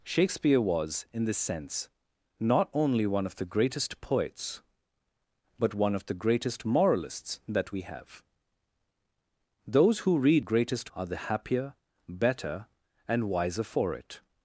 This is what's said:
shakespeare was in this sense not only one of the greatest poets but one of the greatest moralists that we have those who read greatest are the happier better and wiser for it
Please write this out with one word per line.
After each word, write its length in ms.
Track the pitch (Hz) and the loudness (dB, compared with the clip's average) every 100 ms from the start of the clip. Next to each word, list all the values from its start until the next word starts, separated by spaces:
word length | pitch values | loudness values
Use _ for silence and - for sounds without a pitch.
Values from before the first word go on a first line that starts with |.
shakespeare 560 | - - 185 - 151 135 | -2 0 0 2 2 4
was 460 | 104 82 78 78 - | 4 0 -2 -6 -8
in 120 | 113 | -4
this 120 | 110 104 | -2 -2
sense 520 | - 82 71 - - _ _ _ _ _ | -4 -6 -6 -10 -10 _ _ _ _ _
not 300 | 113 127 - | 2 2 2
only 320 | 147 151 120 | 0 0 0
one 200 | 104 98 | 0 0
of 100 | 95 | -2
the 100 | - | -6
greatest 560 | 90 107 113 143 - - | -4 0 0 0 -6 -8
poets 600 | - 127 78 - - - _ _ _ _ _ _ _ _ _ - | -2 -2 -2 -8 -14 -14 _ _ _ _ _ _ _ _ _ -4
but 140 | 110 | -2
one 180 | 101 104 | 2 0
of 120 | 98 - | 0 -4
the 60 | |
greatest 520 | 90 110 120 127 - | -2 0 0 -2 -4
moralists 720 | 107 135 190 107 73 - - - - | 0 2 4 2 -2 -12 -12 -14 -4
that 240 | 104 - | -2 -2
we 100 | 98 | -8
have 420 | 90 69 - - _ _ _ _ _ _ _ _ _ _ _ _ _ _ - | -8 -14 -16 -20 _ _ _ _ _ _ _ _ _ _ _ _ _ _ 2
those 320 | 127 190 220 | 6 6 4
who 180 | 190 165 | 2 4
read 280 | 131 160 | 6 4
greatest 520 | - 113 120 123 - - | 4 0 2 -4 -6 -8
are 100 | 90 | -6
the 220 | - - | -6 -4
happier 460 | 107 - 123 139 - _ _ - | -4 0 -2 -2 -14 _ _ -14
better 600 | 90 117 127 78 85 104 _ _ _ - | 0 0 0 -6 -8 -12 _ _ _ -4
and 200 | 117 107 | -2 0
wiser 360 | 90 90 90 | 0 0 -2
for 300 | 107 147 98 | -4 -2 -2
it 260 | 67 - - _ _ | -4 -12 -20 _ _